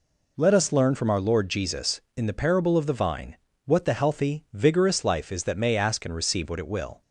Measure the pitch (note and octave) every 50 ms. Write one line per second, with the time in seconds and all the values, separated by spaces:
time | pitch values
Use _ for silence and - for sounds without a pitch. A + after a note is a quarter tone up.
0 | _ _ _ _ _ _ _ - D3+ F#3+ G3+ F#3+ D#3+ - D3+ C#3 C3 C3 C3+ -
1 | B2 A2 G#2 G2 F#2 G#2+ A#2 A2 G2+ F2+ - G2+ G2 E2+ D2+ C#2 - - - -
2 | _ _ _ - A#2 G#2+ G2+ - C#3 D#3 F3+ F#3+ E3+ F3 E3+ E3 D3 D3+ C#3 A2+
3 | G#2+ F2 D2+ B1+ C2 B1 - _ _ _ _ _ _ B2+ D3 F3+ - - B2 G#2+
4 | C#3 D3+ D3 - C#3+ C#3 D3 D3+ _ _ - G2+ A2 D#3 D#3+ F3+ F#3 F#3+ F#3 -
5 | - G#2+ F2 D#2 - - F#2+ F2 - - F2+ F2 A2+ A#2+ A2+ G#2 G2+ A2 A2 -
6 | - F2+ E2 E2 - - - F#2+ D#2 - E2+ F2 D#2+ D2+ G#2 F#2+ D2 A#1+ - _
7 | _ _